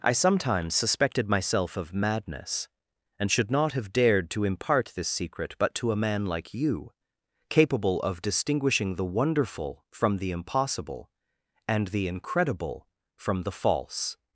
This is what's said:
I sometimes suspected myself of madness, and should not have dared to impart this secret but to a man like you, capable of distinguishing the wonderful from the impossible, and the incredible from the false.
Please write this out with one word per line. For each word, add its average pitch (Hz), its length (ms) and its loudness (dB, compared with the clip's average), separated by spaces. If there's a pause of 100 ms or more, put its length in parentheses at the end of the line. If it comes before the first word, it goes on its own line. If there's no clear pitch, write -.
I 120 100 4
sometimes 123 600 2
suspected 117 560 0
myself 98 480 0
of 85 160 -6
madness, 101 720 -4 (520)
and 101 100 0
should 110 220 2
not 143 220 2
have 104 200 -4
dared 104 380 4
to 107 120 0
impart 104 520 0
this 90 120 -4
secret - 520 -6
but - 160 0
to 117 160 0
a 107 40 0
man 104 300 0
like 85 300 -4
you, 123 340 -2 (600)
capable 110 520 4
of 90 200 -2
distinguishing 123 720 0
the 92 100 -2
wonderful 107 840 -2
from 101 260 2
the 92 140 -2
impossible, 87 800 -4 (560)
and 107 220 0
the 98 180 0
incredible 87 800 -2 (280)
from 95 280 -2
the 92 80 -2
false. - 680 -2 (180)